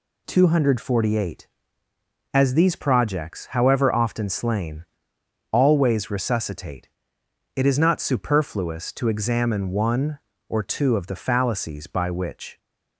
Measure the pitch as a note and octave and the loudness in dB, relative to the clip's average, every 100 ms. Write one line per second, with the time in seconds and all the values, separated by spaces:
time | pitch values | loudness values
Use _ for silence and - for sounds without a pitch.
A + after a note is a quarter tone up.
0 | _ _ - F#3 F3+ E3 C#3 B2 - A#2+ | _ _ -2 2 4 4 2 0 0 0
1 | G#2+ G#2+ F#2 C#2+ _ _ _ _ _ _ | 2 0 -2 -6 _ _ _ _ _ _
2 | _ _ _ C3+ C3+ C3 F#3 - C#3+ B2+ | _ _ _ 2 4 4 2 2 2 2
3 | A#2 F#2 D2+ - - B2+ B2+ C3+ C3+ A#2 | 2 -2 -6 -12 -6 0 2 4 2 2
4 | A#2 - G2+ - A#2+ A2 E2 D#2 - _ | 0 -2 -4 -2 -2 -2 -4 -8 -14 _
5 | _ _ _ _ _ A#2 C#3 D3+ C3 A2 | _ _ _ _ _ 2 4 4 2 0
6 | - G2+ - A#2+ - F#2+ E2 C2+ _ _ | -2 -4 -2 -2 -2 -8 -10 -12 _ _
7 | _ _ _ _ _ - C3 C3 D#3+ D#3+ | _ _ _ _ _ 0 0 2 2 0
8 | - A#2+ - D3 D3 G#2 F2 E2 - - | -2 -4 0 0 0 -4 -4 -4 -8 -4
9 | A#2 G#2+ G#2 A#2+ A#2+ G#2 F#2+ G2 A2+ A#2+ | -2 -2 -2 0 0 0 -2 0 0 0
10 | D3 D3 _ _ _ A2 - - C#3 A2 | -2 -6 _ _ _ -4 -4 -2 0 0
11 | F2+ F#2 - B2 B2+ G2+ - D2 D2 F#2 | -2 -8 -2 0 0 -2 -6 -10 -6 -2
12 | F2+ F2+ F2 - - - _ _ _ | -2 -2 -4 -6 -16 -18 _ _ _